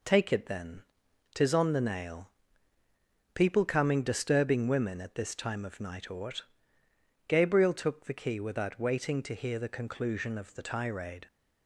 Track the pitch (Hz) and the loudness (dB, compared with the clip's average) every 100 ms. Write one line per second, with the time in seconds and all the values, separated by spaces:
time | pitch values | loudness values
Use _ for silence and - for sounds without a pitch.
0 | - 196 196 110 - 95 85 85 - _ | 4 4 4 -2 -2 -8 -8 -14 -18 _
1 | _ _ _ - 139 165 165 147 120 92 | _ _ _ 2 4 4 4 2 0 -2
2 | 87 85 92 _ _ _ _ _ _ _ | -6 -10 -14 _ _ _ _ _ _ _
3 | _ _ _ - 180 208 185 156 143 139 | _ _ _ 2 4 4 4 4 4 2
4 | 127 120 - 143 135 127 117 135 107 90 | 0 -2 2 2 4 2 2 2 0 -4
5 | 90 - 107 - 117 107 98 - 98 90 | -8 -6 -8 -6 -6 -6 -8 -8 -10 -8
6 | - 90 107 - - _ _ _ _ _ | -10 -10 -8 -10 -14 _ _ _ _ _
7 | _ _ - 160 170 196 185 170 156 - | _ _ 0 4 6 6 6 4 -2 -2
8 | - 135 139 107 107 104 101 - 120 127 | -10 -6 -4 -2 -4 -2 -4 -2 0 0
9 | - 139 - 113 127 117 117 - 117 - | 0 -4 -4 -6 -4 -4 -4 -6 -8 -4
10 | 120 107 117 110 98 - - 117 120 101 | -2 -2 -4 -6 -8 -12 -6 -4 -4 -4
11 | 87 90 - _ _ _ | -8 -10 -16 _ _ _